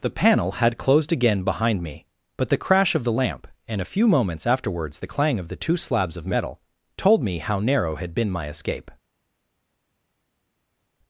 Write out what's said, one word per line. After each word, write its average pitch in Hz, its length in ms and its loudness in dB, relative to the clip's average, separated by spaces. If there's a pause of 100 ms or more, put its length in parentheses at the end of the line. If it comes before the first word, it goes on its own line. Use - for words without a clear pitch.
The 127 80 -2
panel 123 440 2
had 117 260 0
closed 147 320 2
again 117 320 2
behind 98 400 0
me, 78 220 -10 (300)
but 127 140 -2
the 139 80 2
crash 190 380 2
of 135 80 0
the 117 80 0
lamp, 110 360 -2 (200)
and 107 120 -4
a 92 60 -2
few 220 220 0
moments 113 400 2
afterwards 85 540 -2
the - 100 -8
clang 143 320 0
of 82 80 -8
the 90 80 -6
two 175 200 0
slabs 92 400 0
of 80 80 -8
metal, 87 360 -2 (360)
told 202 260 4
me 92 160 0
how 101 200 0
narrow 104 380 0
had 85 180 -6
been 110 160 0
my 80 180 -4
escape. - 420 -4 (2250)